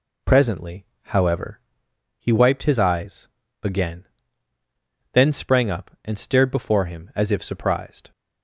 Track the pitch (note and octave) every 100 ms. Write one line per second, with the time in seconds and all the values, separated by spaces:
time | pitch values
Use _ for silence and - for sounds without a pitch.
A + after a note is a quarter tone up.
0 | _ _ - C3 B2 F2+ F2 F#2 _ _
1 | - G2+ F2 E2+ - - _ _ _ _
2 | _ _ - A2+ B2 C#3 - A#2+ F#2+ E2+
3 | G2 - _ _ _ _ G2+ F#2 F2 E2
4 | - _ _ _ _ _ _ _ _ _
5 | _ B2+ C#3+ D3 - B2+ A#2 - - _
6 | - A2+ - C3 C3 B2+ - G#2+ F2 E2+
7 | E2 - G#2 G2+ - F#2+ G2 F2 F#2+ -
8 | - _ _ _